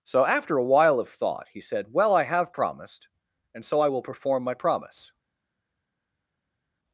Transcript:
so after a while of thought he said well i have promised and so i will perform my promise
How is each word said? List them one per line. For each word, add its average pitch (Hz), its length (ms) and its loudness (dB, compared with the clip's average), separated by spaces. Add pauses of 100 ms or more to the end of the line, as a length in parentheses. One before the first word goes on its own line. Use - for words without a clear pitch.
so 131 220 2
after 196 320 0
a 123 80 0
while 139 340 6
of 101 80 -4
thought - 420 -6
he 98 120 -16
said 104 320 -6
well 196 220 2
i 165 80 4
have 170 320 -2
promised 87 560 -6 (440)
and 113 120 -14
so 151 160 0
i 147 80 2
will 127 120 -2
perform 135 420 -4
my 123 100 -4
promise - 580 -4 (1800)